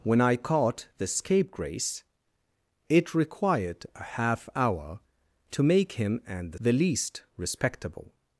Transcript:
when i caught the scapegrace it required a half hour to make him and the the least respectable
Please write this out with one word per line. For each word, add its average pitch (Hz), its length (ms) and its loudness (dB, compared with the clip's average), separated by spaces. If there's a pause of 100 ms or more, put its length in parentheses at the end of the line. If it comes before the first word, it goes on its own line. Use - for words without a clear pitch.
when 113 160 4
i 123 160 4
caught 123 520 0 (100)
the 98 80 -2
scapegrace - 960 -2 (880)
it 165 240 4
required 151 720 0 (100)
a - 80 -12
half 117 520 -2
hour 101 440 -2 (520)
to - 100 -2
make 185 320 4
him 107 320 -2
and 90 260 -8
the - 80 -14
the 117 140 2
least 151 500 0 (140)
respectable - 760 -6 (260)